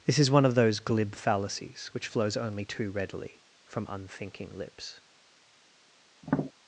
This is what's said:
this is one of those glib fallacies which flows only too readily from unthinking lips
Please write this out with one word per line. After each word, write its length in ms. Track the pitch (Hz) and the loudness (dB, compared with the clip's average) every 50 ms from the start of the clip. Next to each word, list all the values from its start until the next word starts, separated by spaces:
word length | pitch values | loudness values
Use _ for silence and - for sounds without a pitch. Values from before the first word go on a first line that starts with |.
| _ | _
this 120 | - 131 | 2 4
is 140 | 147 143 127 | 4 4 6
one 140 | 135 147 135 | 8 6 6
of 100 | 131 120 | 8 6
those 240 | 123 117 110 107 104 | 6 6 6 4 2
glib 340 | - - 117 110 107 104 101 | 0 0 2 2 2 0 -4
fallacies 760 | - - 117 104 98 101 101 - - - - - - - - - | -2 0 0 2 2 0 -4 -6 -10 -10 -12 -14 -14 -16 -10 -10
which 140 | 123 - | -8 -10
flows 280 | - - 123 107 107 104 | -2 0 0 0 0 0
only 300 | 131 117 110 104 104 104 | -2 -4 -4 -6 -6 -8
too 260 | - - - 113 98 | -8 -6 -6 -6 -4
readily 540 | 95 101 95 - - - - - - - _ _ _ _ _ | -4 -4 -6 -4 -6 -10 -10 -12 -14 -20 _ _ _ _ _
from 200 | - - 117 104 - | -10 -8 -8 -8 -6
unthinking 680 | 101 98 95 95 - - 107 95 - - 98 90 95 | -10 -12 -12 -14 -12 -12 -12 -12 -12 -12 -14 -12 -10
lips 440 | 92 - - _ - - - - - _ _ _ _ _ _ _ _ _ _ _ _ _ _ _ _ _ _ _ _ _ _ _ _ - - - - - - _ _ _ | -12 -12 -12 _ -16 -16 -16 -16 -18 _ _ _ _ _ _ _ _ _ _ _ _ _ _ _ _ _ _ _ _ _ _ _ _ -4 -2 -2 -2 -2 -6 _ _ _